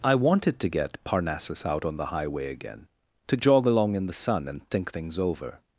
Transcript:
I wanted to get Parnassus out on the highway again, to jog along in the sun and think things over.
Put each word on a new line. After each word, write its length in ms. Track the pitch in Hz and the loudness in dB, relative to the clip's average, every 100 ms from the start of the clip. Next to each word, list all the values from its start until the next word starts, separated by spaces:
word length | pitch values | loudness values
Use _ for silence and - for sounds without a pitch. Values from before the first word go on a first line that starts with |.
I 120 | 131 | 4
wanted 440 | 135 135 196 180 - | 4 4 4 2 0
to 100 | 90 | -2
get 280 | 82 71 - | -2 -2 -6
Parnassus 600 | - 95 82 76 - 78 | -2 -2 0 -4 -4 -4
out 220 | - 76 | -2 -2
on 120 | 80 76 | -4 -4
the 100 | 73 | -6
highway 440 | 80 76 71 67 | -4 -4 -4 -6
again, 360 | 65 57 55 - _ _ _ - | -8 -12 -14 -20 _ _ _ -4
to 100 | 131 | 2
jog 300 | 139 135 123 | 6 6 6
along 280 | 117 104 | 4 2
in 120 | 98 95 | 0 -2
the 60 | |
sun 340 | 87 - 101 69 | -2 0 0 -4
and 200 | 71 _ | -10 _
think 220 | 98 87 | -4 -4
things 300 | 85 82 80 | -8 -6 -2
over. 400 | 92 76 64 - _ | -2 -2 -8 -14 _